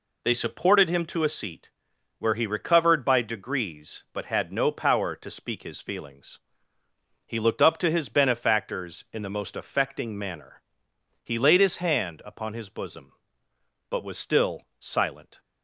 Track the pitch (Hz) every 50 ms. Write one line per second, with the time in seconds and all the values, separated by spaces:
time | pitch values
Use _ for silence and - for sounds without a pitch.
0 | _ _ _ _ _ 123 123 - - 113 - - - 180 202 202 190 160 175 175
1 | 170 165 - 170 156 147 - - - 92 80 - _ _ _ _ _ _ _ _
2 | _ _ _ _ 110 113 107 110 117 98 104 104 - - 170 170 160 170 165 143
3 | 120 139 131 127 117 104 117 101 92 120 139 135 113 90 78 76 76 - - -
4 | _ _ _ 101 90 - 117 107 95 85 95 110 123 151 147 - - 143 127 113
5 | 98 87 82 - - 101 - - _ 120 113 - - - 76 - - - 101 92
6 | 78 71 67 64 - - - - _ _ _ _ _ _ _ _ _ _ _ _
7 | _ _ _ _ _ _ 117 113 107 113 110 - 139 160 165 - 180 165 160 170
8 | 143 117 - 147 135 131 120 - - 120 110 107 - - 104 95 90 85 - -
9 | - _ - 110 104 98 101 104 98 - - 95 - - - 139 135 - - -
10 | 123 113 104 101 101 98 85 78 67 - - - _ _ _ _ _ _ _ _
11 | _ _ _ _ _ - 117 113 123 147 175 185 196 185 - - 180 175 147 120
12 | 98 87 80 76 - 104 - - 110 110 104 117 107 98 _ 110 101 87 - 82
13 | 67 - _ _ _ _ _ _ _ _ _ _ _ _ _ _ _ _ 101 98
14 | 101 101 92 - - - 151 143 113 92 85 - _ _ _ _ - - - 120
15 | 98 80 71 73 80 _ - _ _ _ _ _